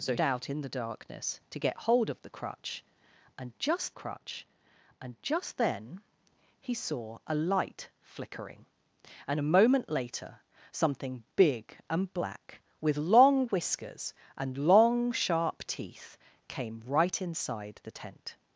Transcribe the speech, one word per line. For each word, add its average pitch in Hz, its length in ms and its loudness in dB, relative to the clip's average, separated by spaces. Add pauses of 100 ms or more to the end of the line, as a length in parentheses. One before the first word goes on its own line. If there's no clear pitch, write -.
So - 180 -2
out 139 300 0
in 147 120 -4
the 139 80 -6
darkness 113 720 -8 (100)
to - 80 -10
get - 180 0
hold 233 320 2
of 131 140 -6
the - 60 -14
crutch - 540 -10 (540)
and 123 220 -10
just - 360 -2
crutch - 540 -10 (540)
and 123 220 -10
just - 360 -4
then 131 420 -2 (600)
he - 120 -4
saw 113 540 -6
a 156 80 -2
light 165 540 -2 (160)
flickering. - 600 -12 (640)
And 147 120 0
a 143 40 -2
moment 208 460 6
later 123 500 -6 (320)
something 131 520 -2 (120)
big 135 420 4 (120)
and 180 240 -2
black, - 480 -8 (200)
with 151 160 2
long 247 500 6
whiskers, - 680 -4 (240)
and 135 200 -4
long 233 540 6
sharp 165 540 -2
teeth, - 520 -10 (300)
came 113 380 -6
right 151 360 2
inside 113 640 -6
the 110 80 -10
tent. - 440 -14 (220)